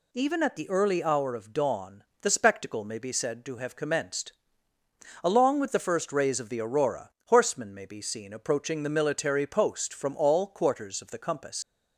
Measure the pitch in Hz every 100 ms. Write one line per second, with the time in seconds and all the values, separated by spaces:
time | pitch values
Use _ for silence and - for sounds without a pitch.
0 | _ 247 277 339 285 - 151 190 202 180
1 | 160 147 135 120 107 127 143 107 95 98
2 | _ _ 208 - 233 - - 117 104 113
3 | 127 120 127 117 123 117 127 - 151 160
4 | 90 - - _ _ _ _ _ _ _
5 | - - 170 226 254 285 277 208 - 165
6 | - 143 139 123 110 117 110 143 127 92
7 | - _ _ 240 240 - 104 98 95 104
8 | - 117 98 110 - 147 - 160 147 156
9 | 151 139 147 139 143 214 170 - - -
10 | 139 135 147 160 196 - 156 120 101 98
11 | - 113 - 156 - - - _ _